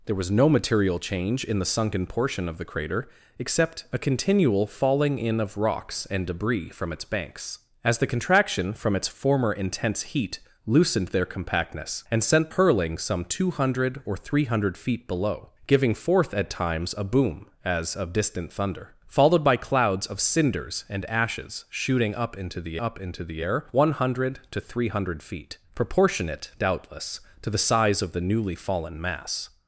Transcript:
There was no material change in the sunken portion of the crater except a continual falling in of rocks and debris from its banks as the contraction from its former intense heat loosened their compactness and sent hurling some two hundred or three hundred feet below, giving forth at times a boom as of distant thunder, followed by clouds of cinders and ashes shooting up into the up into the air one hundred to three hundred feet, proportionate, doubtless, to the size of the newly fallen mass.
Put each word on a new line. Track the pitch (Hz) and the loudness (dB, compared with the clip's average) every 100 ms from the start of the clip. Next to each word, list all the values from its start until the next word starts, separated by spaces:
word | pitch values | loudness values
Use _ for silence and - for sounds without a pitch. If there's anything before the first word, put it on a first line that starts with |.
There | - | -2
was | 98 90 | -2 2
no | 104 147 | 6 6
material | 135 - 110 98 87 | 6 4 2 2 0
change | - 92 92 131 | -4 -2 -2 -2
in | - 104 | -2 -2
the | |
sunken | 90 - 110 98 90 | 0 -2 -2 -2 -2
portion | - 135 - 87 | -2 -2 -2 -6
of | 82 | -6
the | |
crater | 87 78 76 95 131 - _ - | -8 -6 -4 -4 -6 -18 _ -10
except | 123 - 160 - - | -4 0 0 -4 -8
a | 123 | -4
continual | 147 127 - 202 147 98 | 0 0 2 4 4 4
falling | 107 - 135 139 147 135 | 0 0 2 4 2 0
in | 113 113 | 0 0
of | 104 101 | -2 0
rocks | 107 85 - - - | 0 0 -6 -10 -4
and | 98 | -4
debris | 90 87 107 113 80 | -2 -2 0 -2 -4
from | - 90 | -6 -6
its | 78 | -6
banks | - 104 78 - - - _ _ | -6 -6 -6 -12 -12 -14 _ _
as | 120 117 | -2 0
the | 131 | 0
contraction | 120 - 190 202 - 90 | 0 4 4 4 -2 -2
from | 110 113 | -2 0
its | 98 - | 0 -2
former | - 135 139 117 | -2 2 2 2
intense | 98 95 - 117 101 | 0 -4 -2 -2 -2
heat | - 147 107 - - _ | -4 -4 -4 -6 -14 _
loosened | - 131 175 110 90 | 4 4 6 2 0
their | 95 | 0
compactness | 92 - 85 85 82 78 73 - - | -2 -4 -2 -2 -2 -8 -8 -10 -2
and | 113 | -2
sent | - 156 156 | 4 2 2
hurling | - 185 110 82 80 | 4 4 4 2 -4
some | - 90 | -2 -4
two | 87 - 185 | -2 -2 -2
hundred | - 131 127 127 131 107 | 2 0 0 -2 -4 -6
or | 95 | -6
three | - 147 131 | 0 0 2
hundred | 113 101 87 | 2 0 -2
feet | - 117 - | -4 -4 -2
below, | 90 104 73 - _ - | -2 -2 -4 -10 _ 2
giving | 139 127 | 4 4
forth | 107 - 185 160 | 0 2 2 2
at | 101 92 | -2 -4
times | - 87 80 87 - | -2 0 0 -2 -4
a | |
boom | 98 127 123 73 - _ | 0 2 2 -2 -14 _
as | 92 87 85 98 | -2 -2 -2 -6
of | 87 | -2
distant | 98 104 90 85 | -2 -2 -4 -6
thunder, | - 98 87 - - - | -4 -4 -4 -12 -20 -4
followed | - 147 175 | 4 6 6
by | 147 123 | 4 2
clouds | - 135 113 95 - | 2 2 2 0 -4
of | 101 | -4
cinders | - 165 151 87 - - - | 0 2 2 0 -6 -10 -6
and | 101 92 | -8 -2
ashes | 113 117 - - - - | -2 0 -4 -10 -14 -12
shooting | - - 127 107 101 | -6 0 2 2 0
up | 117 98 | -6 -4
into | 92 90 | -6 -6
the | 85 80 | -6 -4
up | 117 - | -4 -6
into | 92 - | -10 -8
the | 85 80 | -8 -4
air | 82 127 - | -2 -2 0
one | 123 156 | 2 2
hundred | 139 131 123 131 135 _ | 2 -2 0 -4 -4 _
to | 101 | -8
three | - 120 120 | -4 -2 0
hundred | 104 90 80 | 0 -2 -4
feet, | - 87 - - _ | -8 -12 -12 -18 _
proportionate, | - 117 - 190 - 85 71 - - | -6 0 4 4 2 -4 -4 -10 -2
doubtless, | 95 87 - 76 - - - - | 0 0 -6 -12 -12 -12 -16 -10
to | - | -4
the | 101 | -2
size | - 117 110 98 | 2 4 4 2
of | 92 | 0
the | 90 | -2
newly | 90 113 101 | 0 0 0
fallen | 85 - 92 80 78 | -4 -4 -4 -4 -6
mass. | 90 78 - - - _ | -6 -6 -8 -10 -10 _